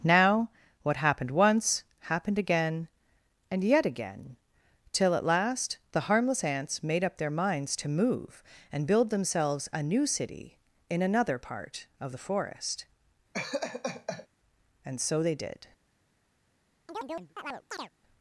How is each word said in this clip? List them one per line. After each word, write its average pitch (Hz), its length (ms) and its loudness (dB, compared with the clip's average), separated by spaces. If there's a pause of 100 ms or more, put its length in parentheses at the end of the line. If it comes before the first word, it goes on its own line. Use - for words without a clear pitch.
Now, 190 460 6 (320)
what 147 160 0
happened 139 340 0
once, 208 520 4 (180)
happened 196 380 -2
again, 165 480 0 (640)
and 190 120 0
yet 277 220 4
again, 120 500 -6 (560)
till 185 220 4
at 160 120 0
last 196 520 0 (140)
the 160 100 0
harmless 240 420 2
ants 143 380 -4
made 160 220 0
up 180 140 -4
their 151 120 -2
minds 151 480 -2
to - 120 -6
move 165 520 0 (300)
and 143 160 -2
build 214 240 4
themselves 160 600 0
a 156 120 -4
new 226 240 0
city - 500 -6 (320)
in 170 120 0
another 190 360 2
part - 480 -12 (140)
of 127 140 -8
the 127 60 -12
forest. - 680 -6 (2000)
And 131 160 -6
so 156 220 2
they 165 140 2
did. - 320 -10 (2500)